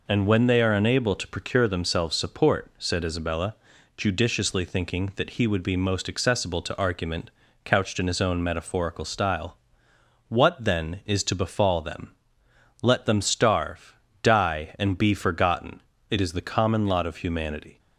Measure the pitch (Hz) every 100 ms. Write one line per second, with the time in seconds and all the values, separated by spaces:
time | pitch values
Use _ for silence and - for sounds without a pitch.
0 | - 104 98 110 123 120 113 104 110 131
1 | 110 92 - 92 - 127 117 92 87 92
2 | 82 - 87 - 151 85 - _ - 87
3 | 82 80 80 80 95 - _ - _ -
4 | 107 95 113 - 101 95 87 95 87 90
5 | 98 - 87 - 117 101 87 92 95 92
6 | - - - 120 90 85 - - 95 87
7 | 82 82 - _ _ _ - 101 95 -
8 | 90 87 92 87 87 85 - 92 85 -
9 | 80 - 101 85 82 - _ _ _ _
10 | _ _ _ 113 156 175 107 85 80 95
11 | - 101 - 92 92 - 101 85 78 -
12 | - _ _ _ _ _ _ _ 117 123
13 | - 107 - - 117 92 76 82 - _
14 | _ _ 117 110 87 78 78 - 101 90
15 | 107 98 95 82 90 85 - - _ _
16 | _ 104 92 85 - - 110 110 101 90
17 | 85 - 90 85 78 76 - _ _